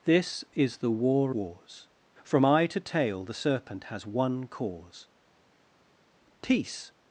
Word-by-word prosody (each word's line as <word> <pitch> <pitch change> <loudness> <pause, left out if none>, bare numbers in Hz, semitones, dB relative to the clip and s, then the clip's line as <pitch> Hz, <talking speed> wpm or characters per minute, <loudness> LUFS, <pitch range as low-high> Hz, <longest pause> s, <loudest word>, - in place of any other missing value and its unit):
This 175 +1 +3
is 135 -6 +2
the 120 - -1
war 130 +3 +2
wars, 95 -6 -9 0.3
from 135 -2 +4
eye 155 +4 +6
to 170 +4 -3
tail 110 - -1
the 115 - -9
serpent 125 -7 -2
has 105 -4 -10
one 130 +3 -1
cause: 85 -6 -9 1.3
PEACE! - - -1
130 Hz, 125 wpm, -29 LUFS, 105-145 Hz, 1.3 s, eye